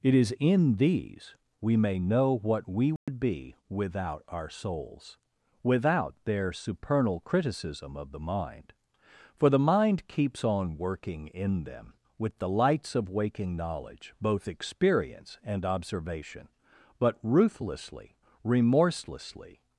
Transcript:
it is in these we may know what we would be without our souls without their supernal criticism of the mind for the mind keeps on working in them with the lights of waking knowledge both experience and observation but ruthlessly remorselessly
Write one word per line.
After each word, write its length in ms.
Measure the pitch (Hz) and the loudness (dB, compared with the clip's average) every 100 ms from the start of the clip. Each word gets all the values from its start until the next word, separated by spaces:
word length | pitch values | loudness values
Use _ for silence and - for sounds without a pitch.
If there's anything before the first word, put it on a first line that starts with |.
it 140 | 135 | 6
is 180 | 131 110 123 | 6 4 2
in 360 | 147 196 151 101 | 2 6 4 4
these 600 | 143 151 57 - - _ _ _ | 4 2 -4 -16 -20 _ _ _
we 160 | 110 113 | 2 4
may 240 | 107 92 | 4 0
know 380 | 90 117 135 127 | 2 2 2 0
what 300 | 104 110 - | 0 -2 -2
we 220 | 95 139 | 0 0
would 300 | 156 - 127 | 0 -6 -4
be 340 | 127 78 64 - _ | -4 -4 -8 -18 _
without 560 | 98 98 95 90 78 - | -4 -4 -4 -6 -8 -10
our 180 | 85 80 | -10 -10
souls 720 | - 104 82 64 - - - _ _ _ _ | -8 -8 -6 -8 -16 -20 -20 _ _ _ _
without 540 | 123 123 139 175 78 - | 2 2 2 0 -2 -6
their 300 | - 104 95 | -4 -2 -2
supernal 680 | - - 95 - 143 120 85 | -4 -8 -8 -2 2 2 -2
criticism 760 | - 180 151 - 80 73 73 71 | 0 0 0 -6 -10 -10 -12 -12
of 140 | 71 | -12
the 80 | 73 | -8
mind 520 | 78 98 69 - - _ _ _ _ - - _ | -4 -4 -4 -10 -20 _ _ _ _ -20 -20 _
for 140 | 147 | 4
the 100 | 135 | 6
mind 480 | 143 196 214 190 - | 4 4 4 2 -2
keeps 340 | - 143 - | -2 -2 0
on 360 | 117 101 90 76 | 0 0 -2 -4
working 500 | 90 95 - 80 76 | -4 -4 -8 -10 -10
in 380 | 87 98 95 73 | -4 -2 -2 -4
them 260 | - 57 _ _ - | -12 -18 _ _ -6
with 200 | 110 _ | -6 _
the 100 | 92 | -2
lights 480 | 101 131 156 - 123 | 2 2 2 -2 -4
of 140 | 95 | -2
waking 480 | 98 104 - 92 85 | -4 -4 -4 -6 -4
knowledge 560 | 82 78 58 - - _ | -6 -6 -10 -16 -20 _
both 260 | 107 101 - | -2 -2 -4
experience 920 | 87 - - 185 156 - - - - | -10 -12 0 2 2 0 -12 -20 -14
and 220 | - 101 92 | -6 -4 -2
observation 840 | 92 - 98 80 80 - - - _ _ _ _ _ | -2 -4 -8 -6 -8 -10 -16 -20 _ _ _ _ _
but 200 | 120 - | 0 0
ruthlessly 960 | 110 147 220 - 104 65 - 64 52 _ _ _ | 2 4 4 2 -8 -8 -12 -16 -18 _ _ _
remorselessly 1160 | 113 123 117 139 175 - - 65 - 98 92 - _ | 0 4 6 6 4 0 -10 -14 -14 -18 -20 -20 _